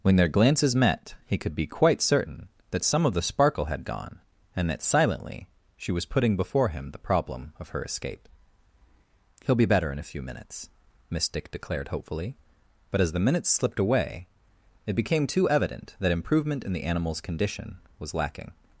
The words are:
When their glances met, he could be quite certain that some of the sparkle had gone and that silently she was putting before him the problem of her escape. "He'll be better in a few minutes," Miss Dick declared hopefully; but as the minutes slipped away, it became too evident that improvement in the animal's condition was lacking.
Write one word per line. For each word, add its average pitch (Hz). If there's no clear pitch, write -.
When 95
their 90
glances 123
met, 123
he 98
could -
be 76
quite -
certain -
that 92
some 160
of 123
the 85
sparkle 139
had 73
gone -
and 87
that -
silently -
she -
was 87
putting 120
before 104
him 69
the -
problem 78
of 85
her 67
escape. -
"He'll 131
be 113
better 85
in 71
a 76
few 71
minutes," -
Miss 80
Dick -
declared -
hopefully; 85
but 98
as 87
the 85
minutes 135
slipped -
away, 98
it 101
became 151
too 185
evident -
that 92
improvement 147
in 92
the 87
animal's 82
condition -
was 82
lacking. -